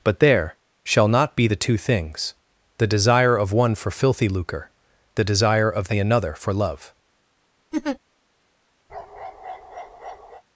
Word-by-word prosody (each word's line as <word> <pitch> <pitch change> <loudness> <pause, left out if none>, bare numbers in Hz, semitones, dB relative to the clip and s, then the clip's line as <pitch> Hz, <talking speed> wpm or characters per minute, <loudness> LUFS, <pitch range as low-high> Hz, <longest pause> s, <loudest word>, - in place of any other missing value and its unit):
But 110 - 0
there, 130 - +4 0.3
shall 105 - +3
not 125 +7 +2
be 120 -1 +3
the 105 -2 +1
two 105 +5 0
things, 95 - -3 0.4
the 115 - +1
desire 120 +4 +4
of 105 -1 -2
one 120 0 +2
for - - -6
filthy 130 -4 0
lucre, 95 -3 -7 0.4
the - - 0
desire 110 +2 +2
of 105 -3 -5
the 105 -2 -1
another 115 +4 0
for - - -6
love. - - -5
110 Hz, 125 wpm, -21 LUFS, 105-120 Hz, 0.4 s, there